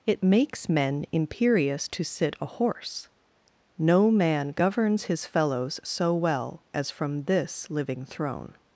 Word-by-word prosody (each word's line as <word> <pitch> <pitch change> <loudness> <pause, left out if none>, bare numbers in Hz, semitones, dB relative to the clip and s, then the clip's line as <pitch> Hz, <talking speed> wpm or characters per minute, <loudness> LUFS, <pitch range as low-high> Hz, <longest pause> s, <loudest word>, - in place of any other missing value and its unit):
It 215 -3 0
makes 240 +9 +3
men 145 -2 +1
imperious 160 -2 +1
to 175 - -4
sit 155 -1 -2
a - - -3
horse; 240 0 -3 0.7
no 175 +6 +6
man 160 -9 +3
governs 210 +6 +2
his 170 -4 -3
fellows 140 -3 -1
so 170 -2 0
well 165 -1 -2
as 145 -1 -2
from 145 -1 -4
this 185 +2 -1
living 135 -4 -4
throne. - - -7
165 Hz, 135 wpm, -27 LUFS, 145-190 Hz, 0.7 s, no